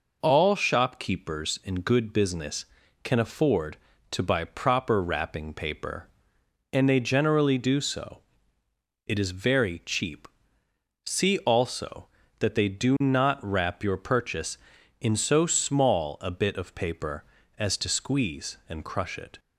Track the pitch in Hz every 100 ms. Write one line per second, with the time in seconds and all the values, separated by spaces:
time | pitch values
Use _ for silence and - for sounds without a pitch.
0 | _ _ 131 143 190 202 - 131 127 -
1 | - 90 - 78 80 - - 92 87 123
2 | 107 104 98 87 76 - - _ _ _
3 | - 120 110 - 151 98 78 - _ _
4 | _ - 92 87 85 - 135 127 - 107
5 | 87 78 80 80 78 78 78 76 78 85
6 | - _ _ _ _ _ _ 135 135 135
7 | 117 131 156 151 147 131 127 143 - -
8 | - - _ _ _ _ _ _ _ _
9 | - 104 95 92 123 135 104 85 - -
10 | 90 73 - _ _ _ _ _ _ _
11 | - - 185 196 - 117 127 - - -
12 | - _ _ _ 110 - 104 95 123 135
13 | 139 131 135 - 101 95 87 - 101 92
14 | - 123 - 82 - - - - _ _
15 | 117 107 - 147 170 - - 139 131 92
16 | 76 - 92 87 101 95 90 - 90 82
17 | 78 76 _ _ _ - 104 - 98 -
18 | - 139 107 73 - - _ 80 - -
19 | 87 - - - _